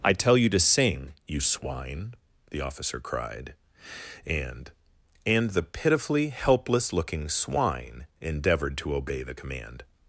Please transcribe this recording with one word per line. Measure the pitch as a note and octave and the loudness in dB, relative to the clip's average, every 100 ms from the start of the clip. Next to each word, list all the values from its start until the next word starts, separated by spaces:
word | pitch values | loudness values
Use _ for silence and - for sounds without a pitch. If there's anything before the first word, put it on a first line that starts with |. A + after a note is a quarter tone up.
"I | G2 | 4
tell | G2 B2 | 4 6
you | B2 A#2 | 6 6
to | F#2+ | 4
sing, | - - B2+ C2+ C#2 - - | 4 4 4 2 -8 -14 -6
you | D2+ | -2
swine!" | - - C2 C2 C2 C#2+ G#2+ A#2 _ _ _ | 0 -2 -4 -6 -6 -8 -10 -12 _ _ _
the | D2+ | -6
officer | C2+ - - B1 | -6 -6 -8 -6
cried, | - A#1+ A1+ A1 C2 - _ _ - - - - | -4 -4 -4 -8 -12 -16 _ _ -16 -14 -14 -14
and | - D#2+ C2 A#1+ B1 _ _ _ _ _ A2+ | -4 -4 -4 -10 -16 _ _ _ _ _ 0
and | A2+ A2+ | 2 4
the | F#2 | 0
pitifully | E2 - D#3+ D#3 - D3 D3+ | -2 0 2 2 2 0 0
helpless | B2+ - B2+ - A#2+ - | 0 4 4 4 0 2
looking | F2 - D#2+ D2 | -2 -2 -4 -4
"swine" | - - C#2 A#2 B1+ A#1+ A#1 B1+ _ | -4 -2 0 0 -2 -10 -14 -16 _
endeavored | E2 D2+ E2 E2 C#2+ C#2+ | -6 0 2 2 0 -4
to | D2 | -2
obey | C#2+ C2+ C2+ | -2 -2 -6
the | B1+ | -6
command. | B1+ C2+ C2 A1 A#1+ - _ | -10 -10 -10 -10 -16 -18 _